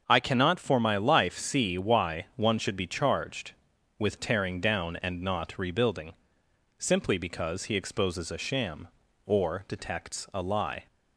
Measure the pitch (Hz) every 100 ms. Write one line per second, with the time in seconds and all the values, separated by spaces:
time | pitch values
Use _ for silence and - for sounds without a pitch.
0 | - 123 - 127 143 175 - 131 113 101
1 | 113 151 90 - - 143 104 87 98 113
2 | 87 80 - - 110 110 - 95 90 -
3 | 143 95 73 - - - _ _ _ _
4 | 104 - - 113 92 90 107 104 85 82
5 | 92 87 95 90 82 - 90 85 123 87
6 | 80 - _ _ _ _ _ _ - 185
7 | - 95 87 - 85 92 - 101 - -
8 | 95 90 80 85 - 135 104 73 85 _
9 | _ _ - 104 87 87 - 104 - 87
10 | - - - 98 90 104 82 60 - _
11 | _